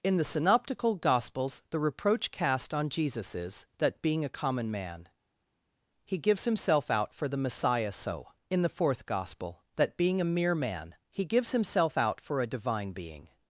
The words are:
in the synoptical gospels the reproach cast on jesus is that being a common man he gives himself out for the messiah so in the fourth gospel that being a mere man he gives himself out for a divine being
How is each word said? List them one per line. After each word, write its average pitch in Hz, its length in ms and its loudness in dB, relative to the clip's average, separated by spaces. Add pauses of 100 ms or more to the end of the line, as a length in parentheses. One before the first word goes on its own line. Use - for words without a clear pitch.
in 190 140 2
the 165 60 4
synoptical 214 720 2
gospels 131 720 0
the 160 100 -2
reproach 202 520 0
cast 135 420 0
on 151 160 -2
jesus 135 460 -4
is 90 320 -8 (100)
that - 240 0
being 156 240 0
a 135 40 -4
common 123 420 -2
man 87 380 -6 (960)
he 185 140 -4
gives 202 260 2
himself 180 460 2
out 107 240 0
for 147 140 -2
the 135 80 -2
messiah 123 560 0
so 82 340 -6 (240)
in 180 120 2
the 170 60 2
fourth 147 380 0
gospel 92 560 -6 (140)
that - 200 0
being 185 240 2
a 175 40 2
mere 170 320 0
man 95 400 -4 (140)
he 196 140 -4
gives 226 280 0
himself 190 440 2
out 113 240 0
for 139 200 -4
a 123 80 0
divine 110 420 -4
being 82 400 -10 (220)